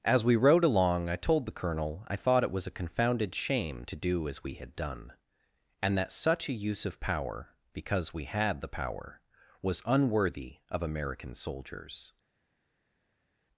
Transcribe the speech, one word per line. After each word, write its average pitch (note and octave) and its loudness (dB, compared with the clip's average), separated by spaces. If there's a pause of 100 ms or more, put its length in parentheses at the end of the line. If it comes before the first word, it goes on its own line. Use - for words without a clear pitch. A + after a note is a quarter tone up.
As A2+ 4
we A#2+ 6
rode C#3+ 6
along F2+ 4
I F2 0
told D#3 0
the - -6
colonel D#2 -2
I - -4
thought B2+ 2
it - -2
was F#2 0
a F#2 -6
confounded A2+ 0
shame D#2 -2
to - -8
do F2 0
as C#2+ -6
we C#2 -6
had B1+ -14
done, C2 -8 (680)
and G2 2
that F#2+ 0
such - 2
a C#3 -2
use G#2 0
of F2+ -6
power, C2+ -4 (160)
because F2 -2
we D#2 -6
had G2 -2
the - -8
power, - -8 (400)
was F#2+ 0
unworthy G#2 0 (140)
of E2 -2
American D2 -4
soldiers. - -6 (1400)